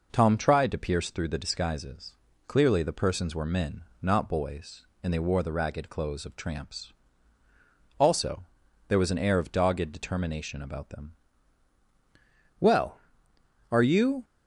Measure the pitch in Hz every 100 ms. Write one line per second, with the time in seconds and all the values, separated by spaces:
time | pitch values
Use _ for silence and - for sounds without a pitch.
0 | _ - 113 107 - 143 127 78 - 87
1 | - - 80 73 82 - 85 76 69 64
2 | - _ _ _ - 127 143 95 78 -
3 | 98 - 87 80 78 90 76 - - _
4 | 90 101 - 82 69 73 - - _ _
5 | 90 82 85 92 85 82 80 80 73 -
6 | 76 71 71 - 87 76 - - - _
7 | _ _ _ _ _ _ _ _ _ _
8 | 151 170 - - - _ _ _ _ 101
9 | 92 90 101 95 80 95 92 90 80 78
10 | - 92 87 78 - 69 69 71 71 -
11 | 76 - _ _ _ _ _ _ _ _
12 | _ _ _ _ _ _ - 127 - -
13 | _ _ _ _ _ _ _ 117 123 180
14 | 254 269 - _